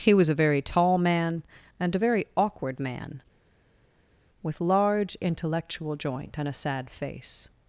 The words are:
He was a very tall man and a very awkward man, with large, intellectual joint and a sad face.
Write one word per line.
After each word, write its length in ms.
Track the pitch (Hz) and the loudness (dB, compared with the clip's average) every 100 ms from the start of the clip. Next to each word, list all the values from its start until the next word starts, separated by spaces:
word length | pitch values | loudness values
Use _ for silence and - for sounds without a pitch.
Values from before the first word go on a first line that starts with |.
He 140 | - | 6
was 140 | 202 160 | 6 6
a 40 | |
very 300 | 147 156 143 | 4 2 2
tall 340 | - 180 180 180 | 0 2 2 2
man 460 | 175 170 165 165 - - - _ | 2 2 0 -4 -10 -20 -20 _
and 160 | 180 | -2
a 40 | 180 | 0
very 280 | 233 226 - - | 2 0 0 0
awkward 420 | 208 - 131 131 | 0 -2 -8 -6
man, 400 | 135 123 - 135 _ _ _ _ _ _ _ _ _ _ _ _ | -6 -6 -12 -14 _ _ _ _ _ _ _ _ _ _ _ _
with 180 | 165 151 | -8 -4
large, 560 | 175 190 208 208 196 - | 2 4 4 2 -2 -2
intellectual 760 | 180 165 160 165 - - 156 147 | -2 -2 -2 -4 -4 -8 -6 -4
joint 380 | 147 127 - - | -4 -6 -8 -6
and 100 | 143 | -4
a 60 | |
sad 380 | 139 147 135 127 | -4 -4 -6 -8
face. 580 | - 139 - - - - _ | -10 -10 -8 -8 -10 -10 _